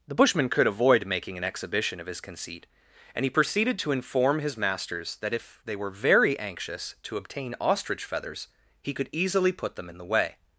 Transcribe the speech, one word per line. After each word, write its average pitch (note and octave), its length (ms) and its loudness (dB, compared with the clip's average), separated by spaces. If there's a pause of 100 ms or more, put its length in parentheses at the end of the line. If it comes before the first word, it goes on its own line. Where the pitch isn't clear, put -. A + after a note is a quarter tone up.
The C#3+ 80 -6
Bushman D#3+ 340 6
could C3 180 4
avoid A2 380 6
making F#2 320 -4
an F2+ 60 -4
exhibition G2 560 -4
of E2+ 80 -10
his F2 140 -8
conceit, E2+ 460 -12 (480)
and B2 80 0
he C3+ 60 0
proceeded G#3 500 2
to D#3 120 -2
inform C3+ 480 2
his C#3+ 180 -4
masters F#2+ 640 -4
that G#2+ 120 -2
if - 320 -8
they A2 100 -4
were G2+ 140 -4
very C#3+ 480 2
anxious - 680 -8
to - 140 -6
obtain B2 440 -8
ostrich C#3 420 0
feathers, - 440 -6 (340)
he C#3+ 120 -6
could C3+ 180 -4
easily F#3 400 2
put A#2 240 -6
them F2+ 140 -8
in F2 100 -14
the F2+ 80 -12
way. F#2+ 300 2 (220)